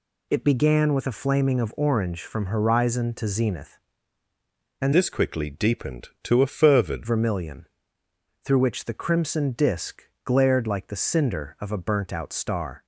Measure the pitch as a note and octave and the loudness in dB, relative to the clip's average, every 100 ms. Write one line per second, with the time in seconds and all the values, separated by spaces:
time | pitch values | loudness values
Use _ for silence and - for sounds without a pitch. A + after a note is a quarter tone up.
0 | _ _ _ C#3+ D3 B2+ D3+ D#3 D3+ C#3 | _ _ _ 0 2 2 4 4 2 0
1 | B2+ - C3+ C#3 C3+ B2+ A2 - D3 A#2+ | -2 -4 0 2 2 0 -2 0 0 2
2 | F2+ E2+ - A2+ F#2+ A2 A2 A#2 B2 A#2+ | 0 -4 -6 -6 -2 0 2 2 2 0
3 | A#2+ A#2 G#2+ G2 A2+ E2 C#2 _ _ _ | -4 -2 -4 0 0 -2 -10 _ _ _
4 | _ _ _ _ _ _ _ _ C#3 D#3 | _ _ _ _ _ _ _ _ 2 2
5 | F#3 - F#2 E2 D2+ C#2+ G#2+ A#2 C#2+ A#1+ | 2 -2 -2 0 -4 0 0 0 -4 -10
6 | - _ - A#2+ C3 - D3+ C#3 E2 C2 | -14 _ 0 2 2 4 6 6 2 -4
7 | A2+ A2+ A2+ G2 E2 C#2+ D#2+ _ _ _ | -2 0 0 -2 -4 -10 -16 _ _ _
8 | _ _ _ _ - C3+ B2+ - - A2 | _ _ _ _ 0 2 2 -2 -10 -8
9 | - E3+ D#3+ D#3 C#3+ A#2+ C#3+ E2+ - - | -2 0 0 -2 -2 0 0 0 -8 -14
10 | _ _ - B2+ C3+ C3 A2 G2+ - G2+ | _ _ 0 2 4 2 0 -4 -6 -6
11 | - E3 C#3 E2+ D2 - G2 G#2 F2 G#2 | -2 0 0 -2 -6 -10 -6 -4 -2 -2
12 | F#2+ F2 D#2 - - F#2 D2+ B1 | -2 -6 -6 -8 -4 -4 -6 -10